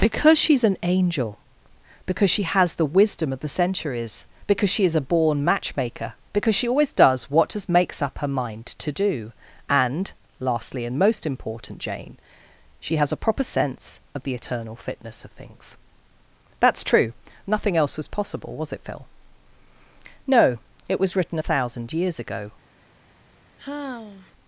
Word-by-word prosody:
"Because 295 +10 +5
she's 280 -6 +4
an 200 -4 +3
angel, 175 - -1 0.7
because 185 0 +2
she 205 - +3
has 185 -2 +4
the 160 - 0
wisdom 175 -2 +4
of 135 0 -7
the 150 - -5
centuries, 145 - 0 0.2
because 205 -1 +2
she 200 - +2
is 175 -3 +3
a 160 - +2
born 155 0 +1
matchmaker, 125 -4 -2 0.2
because 210 +1 +2
she 240 - +3
always 280 +4 +3
does 130 0 +4
what 160 +4 +3
just 210 -4 -1
makes 175 -1 +3
up 140 -1 -3
her 145 - -4
mind 120 -5 -5
to 150 - -3
do, 145 - -2 0.4
and, 140 +7 +1 0.3
lastly 125 -1 -1
and 120 +2 -5
most 205 0 +3
important, 115 -6 -8
Jane, - - -8 0.6
she 160 - -4
has 150 -2 +2
a - - -2
proper 225 +5 -1
sense 145 - +3
of 140 - -8
the 135 - -4
eternal 115 -2 -5
fitness - - -7
of - - -18
things." - - -9 0.8
"That's - - +5
true. 115 - +2 0.3
Nothing 205 -3 -1
else 150 -3 +3
was 155 - -6
possible, 205 -1 -6
was - - -5
it, - - -10
Phil?" - - -13 1.2
"No. 235 - +4 0.3
It 190 - -1
was 190 -1 0
written 175 -3 -2
a - - -1
thousand 120 -5 -2
years 170 -1 -1
ago." 105 -3 -8
160 Hz, 155 wpm, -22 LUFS, 130-195 Hz, 1.2 s, Because